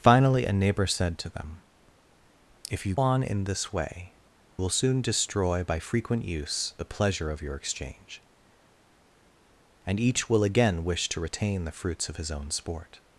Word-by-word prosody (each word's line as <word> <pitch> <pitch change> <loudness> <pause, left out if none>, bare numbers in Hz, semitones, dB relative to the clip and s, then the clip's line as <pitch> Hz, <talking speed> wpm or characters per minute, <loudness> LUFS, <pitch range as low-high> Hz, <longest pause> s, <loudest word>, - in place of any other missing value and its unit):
Finally 125 +1 +8
a 105 - 0
neighbor 100 0 +3
said 90 -2 0
to - - -6
them, 80 +5 -12 1.1
"If - - -4
you 95 - -1
on 130 -1 +4
in 100 -6 -2
this 100 -1 -2
way, 90 +1 -6 0.4
will 95 -1 0
soon 130 0 +4
destroy 100 -6 +1
by 85 -2 -2
frequent 115 +6 -2
use 75 -4 -2
the - - -7
pleasure 95 -6 -1
of 75 +2 -7
your 70 -2 -7
exchange, 70 - -7 1.6
and 100 +2 0
each 125 +1 +2
will 110 -2 +5
again 100 -5 +4
wish 90 -1 0
to - - -2
retain 95 +3 -2
the 80 - -9
fruits - - -3
of - - -10
his 80 -1 -5
own 75 0 -8
sport." 85 +1 -5
95 Hz, 165 wpm, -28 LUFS, 85-115 Hz, 1.6 s, Finally